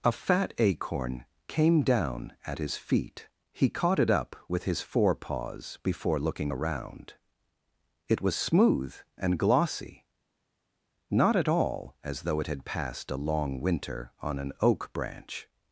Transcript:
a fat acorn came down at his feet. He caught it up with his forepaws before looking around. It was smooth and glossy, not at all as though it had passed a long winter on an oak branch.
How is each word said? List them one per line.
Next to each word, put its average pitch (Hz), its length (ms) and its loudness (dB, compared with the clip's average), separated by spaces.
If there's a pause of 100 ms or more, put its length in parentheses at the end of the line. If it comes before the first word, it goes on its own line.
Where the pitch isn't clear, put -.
a 120 80 4
fat 190 460 0
acorn 69 680 0 (220)
came 160 360 4
down 71 500 0 (140)
at 71 100 -4
his 73 180 -4
feet. - 520 -4 (260)
He - 160 2
caught 175 300 0
it 117 100 4
up 80 260 0 (120)
with 87 160 -2
his 87 180 0
forepaws 64 1000 -2
before 87 360 0
looking 76 320 -2
around. 67 640 -6 (920)
It - 140 0
was 95 160 2
smooth 165 580 2 (220)
and 90 220 0
glossy, 123 680 0 (1040)
not 175 260 4
at 160 120 2
all 69 540 -2
as 71 200 -6
though 78 180 0
it 73 60 -2
had 71 180 -6
passed - 460 -6
a 69 60 -4
long 73 440 -2
winter 71 600 -2
on 73 180 -4
an 69 120 -4 (100)
oak 117 340 2
branch. 52 520 -8 (240)